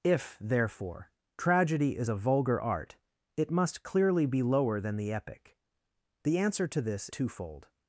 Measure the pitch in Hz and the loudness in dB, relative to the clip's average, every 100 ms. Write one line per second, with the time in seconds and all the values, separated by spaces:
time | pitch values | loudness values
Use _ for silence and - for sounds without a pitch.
0 | 175 165 - - 107 123 113 - 92 82 | 2 0 -2 -12 0 2 2 -2 -10 -10
1 | - _ _ - 175 180 170 156 143 - | -18 _ _ -4 2 4 4 2 0 0
2 | 117 104 110 135 127 120 117 87 - - | -2 -2 2 2 2 0 0 -4 -6 -18
3 | _ _ _ - 156 170 175 - - 190 | _ _ _ -4 0 2 0 -4 -2 2
4 | 190 175 143 131 123 135 127 104 104 104 | 4 4 2 2 2 2 2 0 -2 -4
5 | 104 107 - - - _ _ _ _ _ | -4 -4 -8 -16 -20 _ _ _ _ _
6 | _ _ 147 170 208 202 175 156 110 101 | _ _ 0 2 0 0 -2 -2 -2 -4
7 | - - 123 - 85 73 - _ | -8 -4 -4 -4 -10 -10 -18 _